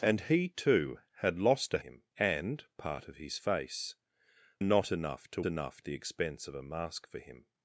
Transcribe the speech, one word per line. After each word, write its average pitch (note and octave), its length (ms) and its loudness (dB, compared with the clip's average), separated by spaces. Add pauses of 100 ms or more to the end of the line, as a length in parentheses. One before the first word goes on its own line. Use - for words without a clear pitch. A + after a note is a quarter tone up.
And G#2+ 200 4
he F3 280 2
too D#2 500 2 (180)
had F2 220 0
lost A#2+ 340 4
a D#2 60 2
him, C2 260 -8 (140)
and G2 480 0 (120)
part - 320 -6
of C#2+ 80 -16
his D2+ 220 -10
face, - 560 -2 (680)
not G2 300 4
enough D#2+ 400 -4
to - 140 -4
enough D#2 380 -4
the D2 100 -6
expense D2 540 -6
of C#2+ 60 -12
a C2+ 100 -10
mask E2 440 -8
for B1 120 -12
him. B1+ 260 -20 (180)